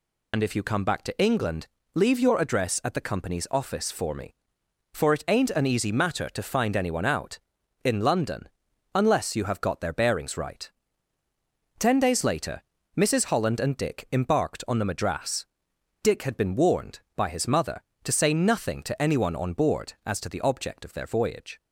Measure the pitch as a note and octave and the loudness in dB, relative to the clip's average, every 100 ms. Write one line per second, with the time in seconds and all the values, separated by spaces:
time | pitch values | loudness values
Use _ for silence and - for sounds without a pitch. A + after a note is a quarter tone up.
0 | _ _ _ A2 G#2+ G#2+ - G#2+ G2 G2+ | _ _ _ -2 0 -2 -2 0 0 0
1 | - - G3+ A3+ F2 D#2+ - _ _ E3 | -4 0 2 2 0 -4 -8 _ _ 2
2 | G#3+ B3+ B3 A3+ D#3+ G#2+ F2+ - A#2+ - | 2 4 4 2 0 0 0 -2 -4 -6
3 | - F#2+ F2 F2 - C3+ C3 D#2+ - - | -4 -4 -2 -4 -2 -4 -2 -6 -6 -6
4 | E2 C#2+ - _ _ _ _ _ _ - | -6 -6 -10 _ _ _ _ _ _ 0
5 | D#3 D3+ - A3 C4 D#3 C#3 A#2+ A2 A2 | 2 2 2 2 2 2 2 2 0 0
6 | F3 - D2+ - - C3+ A2 G2+ F2+ D#2+ | 0 -2 -6 -6 -4 -2 0 0 0 -2
7 | G#2 B2+ - - _ _ _ _ C3+ G#2+ | 0 -2 -4 -16 _ _ _ _ -2 2
8 | A#2+ F3+ C#3+ B1+ - _ _ _ _ F#3 | 2 2 -2 -6 -12 _ _ _ _ 2
9 | G#3+ F3+ - A2+ F#2+ F#2+ - D#2 E2+ E2 | 4 4 2 -4 -2 -2 -2 -2 -4 0
10 | A#2 G2 C#2 - C#2 - - _ _ _ | 2 2 -2 -6 -8 -10 -18 _ _ _
11 | _ _ _ _ _ _ _ _ A3+ C4 | _ _ _ _ _ _ _ _ 2 4
12 | B3+ B3 A#2+ D#2+ - C2 _ _ _ - | 4 4 0 0 -6 -10 _ _ _ 0
13 | G3+ C4+ - C3 A2 A2+ C#3 C#3 F2 - | 2 2 2 2 2 2 0 -2 -6 -6
14 | - B2+ B2+ D3 E2+ - - A#2+ G#2 E2+ | -2 -2 2 2 0 -6 -4 0 0 0
15 | G#2 C#2+ - - - _ _ _ _ _ | -2 -2 -6 -10 -10 _ _ _ _ _
16 | G#3+ G3 C3+ A#2 G2 F#2+ F3 F#2 B1+ - | 2 2 -4 -2 -2 2 2 2 -4 -18
17 | _ - F#2+ E2 A2+ D3+ D3 - _ _ | _ -4 -4 -4 0 0 0 -8 _ _
18 | - - D#3 D#3 F#3 A3+ - C#2 - - | -4 2 2 4 2 2 -2 -6 -6 -2
19 | D3+ C#3+ F2+ D2+ F2+ E2+ D#3 D2+ G#1+ - | 2 2 2 0 -4 2 2 2 -4 -12
20 | - G2+ F2 E2+ C3+ B2+ - - - - | -6 -6 -6 -2 0 0 -8 -10 -10 -10
21 | B1+ A2+ G#2+ - - - _ | -2 0 0 -2 -16 -20 _